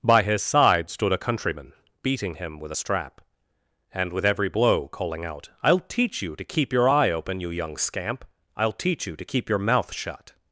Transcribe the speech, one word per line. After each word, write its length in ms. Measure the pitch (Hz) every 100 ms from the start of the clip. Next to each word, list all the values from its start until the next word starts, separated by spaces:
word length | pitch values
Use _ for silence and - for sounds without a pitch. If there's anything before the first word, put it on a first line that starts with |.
By 200 | 113 113
his 180 | 101 107
side 480 | - 147 127 87 85
stood 240 | - 98
a 40 | 92
countryman 560 | - 110 - 76 67 _ _ _
beating 340 | 131 135 95
him 240 | 80 85 76
with 120 | 76
a 40 |
strap, 480 | 78 - 95 71 - _ _ _ _ _ _ _
and 200 | 92 92
with 120 | 90
every 240 | 101 101 98
blow 380 | 101 120 90 71
calling 380 | - 87 80
out, 260 | 85 73 - _
"I'll 180 | 135 180
teach 420 | - - 247 -
you 140 | 90 78
to 80 |
keep 280 | 95 - 139
your 160 | 123 123
eye 220 | 143 117
open, 300 | 82 85 95
you 100 | 87
young 280 | 85 80 73
scamp. 460 | - - 90 131 - _ _ -
I'll 160 | 110
teach 360 | - 180 175 -
you 80 | 78
to 100 | 92
keep 240 | 135 -
your 80 | 101
mouth 340 | 101 123 -
shut." 400 | - - 73 - _ _